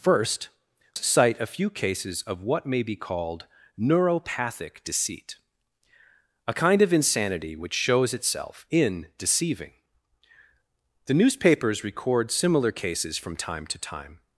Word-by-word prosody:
First, - - +2 0.4
cite 115 -2 +4
a 115 - -2
few 180 - -3
cases 95 - -4
of 95 -4 -8
what 110 +8 -2
may 130 -3 -1
be 110 -3 -5
called 85 -2 -7 0.3
neuropathic 160 -3 0
deceit, - - -3 1.1
a - - -3
kind 185 +5 +4
of 205 -3 +6
insanity 100 - +2
which 85 +3 -8
shows 125 0 +2
itself 120 - -3
in 105 - +1
deceiving. - - +1 1.3
The - - -2
newspapers 155 - +4
record 115 +3 -1
similar 145 -7 +3
cases 85 -4 -3
from 85 -3 -10
time 80 -2 -7
to - - -4
time. - - -11
115 Hz, 125 wpm, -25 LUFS, 90-155 Hz, 1.3 s, of